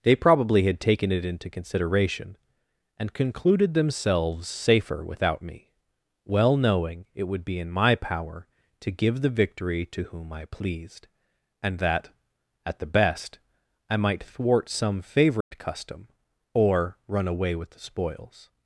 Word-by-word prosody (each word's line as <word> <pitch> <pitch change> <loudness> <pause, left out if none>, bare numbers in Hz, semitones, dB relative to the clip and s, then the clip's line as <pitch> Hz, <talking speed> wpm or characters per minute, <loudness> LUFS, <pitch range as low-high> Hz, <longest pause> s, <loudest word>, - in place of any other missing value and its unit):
They 125 +2 +8
probably 125 - +6
had 95 -2 +1
taken 105 -2 +2
it 90 -1 0
into 90 +1 -7
consideration, 90 +1 -2 0.6
and 105 -1 -6
concluded 170 - +2
themselves 90 - 0
safer 110 +2 +2
without - - -2
me; - - -15 0.5
well 110 +7 +4
knowing 90 -8 +1
it 100 - -5
would 95 -2 -5
be 95 -3 -5
in 85 -1 -7
my 110 +7 +5
power 85 -4 -6 0.3
to - - -5
give 110 +7 0
the 145 - +3
victory 90 -7 -1
to 90 +1 -7
whom 80 -1 -13
I 80 0 -11
pleased; 85 -3 -9 0.5
and 95 -2 -2
that, 85 -3 0 0.6
at - - -7
the - - -7
best, - - +2 0.5
I 110 - +2
might 100 -3 0
thwart 120 -3 +1
some 100 -4 -2
favourite 140 +3 +2
custom, - - -10 0.4
or 95 -4 +2
run 100 -2 -1
away 90 0 -1
with 85 +1 -8
the - - -27
spoils. - - -8
95 Hz, 150 wpm, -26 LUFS, 85-115 Hz, 0.6 s, They